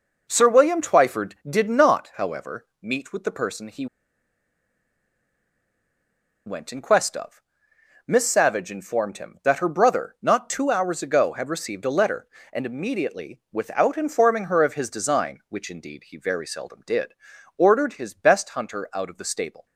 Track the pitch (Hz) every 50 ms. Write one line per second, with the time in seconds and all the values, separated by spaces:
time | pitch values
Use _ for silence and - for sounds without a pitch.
0 | _ _ _ _ _ _ - - 233 240 226 254 285 320 349 339 - - - 160
1 | 135 123 - 110 104 95 - _ _ 147 143 208 220 214 233 254 302 269 123 -
2 | - - _ - 104 90 78 69 - 65 80 117 _ _ _ _ - 107 127 139
3 | 135 - - 190 185 220 - - 123 98 - - 107 110 - - 135 123 _ _
4 | _ _ _ _ _ _ _ _ _ _ _ _ _ _ _ _ _ _ _ _
5 | _ _ _ _ _ _ _ _ _ _ _ _ _ _ _ _ _ _ _ _
6 | _ _ _ _ _ _ _ _ _ 107 98 82 78 - 120 135 131 - 214 190
7 | - - - - - - _ _ _ _ _ _ _ _ _ _ _ _ _ _
8 | _ - 175 254 247 - - 214 170 135 107 104 92 95 101 98 92 - 120 117
9 | 107 101 92 - - 55 _ _ _ 135 139 - 180 170 151 160 220 254 - 104
10 | - - _ _ - 143 214 247 247 _ - - 277 285 233 185 185 180 170 -
11 | 160 139 143 143 113 85 78 113 127 135 160 160 - - 104 92 - 131 135 175
12 | 214 196 - - _ _ _ - - _ - 120 131 120 120 139 175 240 277 202
13 | 143 117 - 92 80 73 - _ _ _ - 107 107 - - - 170 254 285 320
14 | 302 285 - - 226 233 226 220 196 165 180 165 156 143 - 151 131 110 - 110
15 | 98 143 147 127 87 71 67 _ _ _ 101 101 - - 90 85 80 78 73 69
16 | _ _ 85 78 _ 95 92 85 78 - - 78 64 - - _ _ - - 110
17 | 69 - _ _ _ - - - - _ _ - 165 196 214 247 294 254 - -
18 | 127 104 - _ - 147 185 196 - - - 135 113 - - 101 95 - - 95
19 | 95 87 85 - 92 - - - 92 78 _ - _ _ _